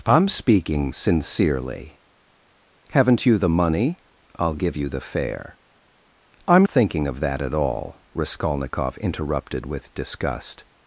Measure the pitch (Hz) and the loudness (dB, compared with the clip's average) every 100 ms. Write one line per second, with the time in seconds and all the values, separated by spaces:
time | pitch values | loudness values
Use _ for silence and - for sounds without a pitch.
0 | - 135 190 - - 104 82 76 69 - | 4 4 4 0 2 2 2 -2 -2 -2
1 | - 85 78 - 87 67 64 52 76 _ | 0 2 0 0 0 0 -4 -10 -16 _
2 | _ _ _ _ _ _ _ _ _ 143 | _ _ _ _ _ _ _ _ _ 2
3 | 123 120 127 107 90 85 85 80 127 180 | 4 4 4 4 4 2 2 2 -2 -4
4 | _ _ _ - 85 78 87 73 71 67 | _ _ _ -4 -2 0 -4 -2 -4 -6
5 | - - 65 50 50 - _ _ _ _ | -6 -4 -4 -6 -12 -20 _ _ _ _
6 | _ _ _ _ - 185 196 135 98 82 | _ _ _ _ 4 6 6 4 2 0
7 | 71 65 71 69 67 76 71 55 - - | -4 -2 -4 -2 -2 0 -2 -2 -8 -16
8 | _ 82 76 - 82 71 67 - 65 - | _ -6 -4 -4 -4 -4 -4 -4 -4 -4
9 | 95 82 73 73 - 67 69 71 - - | -6 -4 -2 -4 -4 -8 -6 -8 -8 -10
10 | 69 - 76 58 - - _ _ | -10 -6 -6 -6 -12 -18 _ _